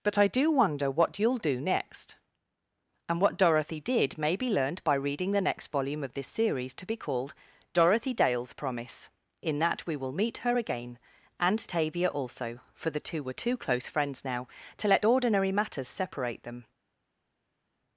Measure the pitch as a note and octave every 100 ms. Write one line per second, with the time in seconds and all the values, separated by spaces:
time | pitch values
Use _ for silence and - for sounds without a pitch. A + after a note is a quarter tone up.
0 | G#3 G3+ G3+ B3 D#4 D4 G3 C#3+ C#3 C3+
1 | E3+ - A3 B3+ E3 B2+ E3 D#3+ - -
2 | - - _ _ _ _ _ _ _ _
3 | - E3+ F#3+ F3 F3+ D#3 D3 D#3 F#3 B3+
4 | C#3 - D3+ F#3 B3+ F3+ C3+ F3+ - C#3
5 | C#3+ C#3+ F#3 G3+ E3 - - C#3 C3+ D3+
6 | C#3 - C3+ - A3 C#3 B2+ - F3+ A3+
7 | - B2+ C#3 - - _ _ F3 E3+ A3
8 | C4 A#3+ C3+ B2 B2 - C#3 B2 B2 -
9 | - _ _ _ E3+ D3 E3 - - D3
10 | C3 D3+ A3+ - B3 A#3+ A3+ B2 B2 A#2+
11 | _ _ _ _ F3+ G#3+ - F3 D#3 E3+
12 | F3 D3 B2+ - A#2 A#2+ _ _ D#3+ D3
13 | - D#3+ C3 - A#3+ B3 - B2 - D#3
14 | C#3+ C3+ C3+ B2 B2+ - - - G#3 G3
15 | G#3+ B3+ A#3+ G3+ F#3+ G3 G#3 - B2+ -
16 | F#3 - B2 A2+ B2 A#2+ A#2+ _ _ _
17 | _ _ _ _ _ _ _ _ _